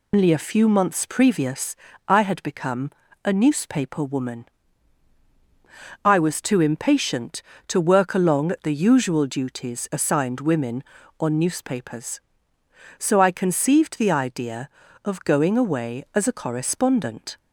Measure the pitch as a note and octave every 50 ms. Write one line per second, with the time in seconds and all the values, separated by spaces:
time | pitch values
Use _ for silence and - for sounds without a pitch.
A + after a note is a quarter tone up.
0 | _ _ - G3+ F#3+ F3 D#3+ - - - - G#3+ A3 A3 G#3 G3+ F#3 E3+ - -
1 | - _ - - C4 C4 G#3 - C3+ B2+ C3+ - - - - _ - - - _
2 | _ - F#3 G#3 G#3+ F#3+ F#3 - - D3+ - - - C3+ B2 B2 C3+ D3 _ _
3 | _ _ - _ _ - G3 G3 A3+ C#4+ D4 - - _ - D#3 C3+ - - -
4 | D3 C3 C#3+ C3+ B2+ B2 A#2 A#2 A#2 _ _ _ _ _ _ _ _ _ _ _
5 | _ _ _ _ _ _ _ _ _ _ _ _ _ _ - - - - - _
6 | _ G3+ G3+ F#3 D#3 D#3 D3 - - - G#3+ F#3 D#3+ D3 D#3 - - C#4 D4 C4+
7 | - - - B2+ A#2 - - - _ _ - - _ - - F#3+ E3 E3 F#3 G3
8 | F#3 - - F#3+ F3+ E3+ D3 C#3 D3 E3+ F3+ _ - D#3 D3 C#3 E3+ A3 C4 B3+
9 | A3+ G3 E3 D3+ D3 B2+ - C#3+ C3 B2+ _ - - B2 A#2+ - - - - C#3
10 | - - F3 D3+ C3+ B2 B2 B2+ C#3 D#3 E3 D#3+ C#3 A#2+ A#2 B2+ - _ - -
11 | - _ _ _ D#3+ D#3 D#3 D#3 E3 F3+ E3+ - _ - C3+ B2 - - - A#2
12 | - - - - _ _ _ _ _ _ _ _ _ _ _ - - - - _
13 | - - A3 G3 F#3 F#3 F3+ - G3 F#3 F3 - - C4 C#4 D#4 D#4 - - -
14 | A3+ G3+ E3 C#3+ C3 B2+ _ - B2 A#2 A2+ A#2 C3 - _ _ _ _ _ _
15 | _ G#3 G3 F3+ - - D3+ C#3 D3+ F3+ G#3+ B3 B3+ G3+ D3+ B2 A#2 A#2 A#2+ C3
16 | - _ _ G#3 G3+ B3+ - - - C3 A#2+ B2 B2+ - - _ B3+ C4 C4+ A#3
17 | D#3 A#2 A2 - _ - - _ _ _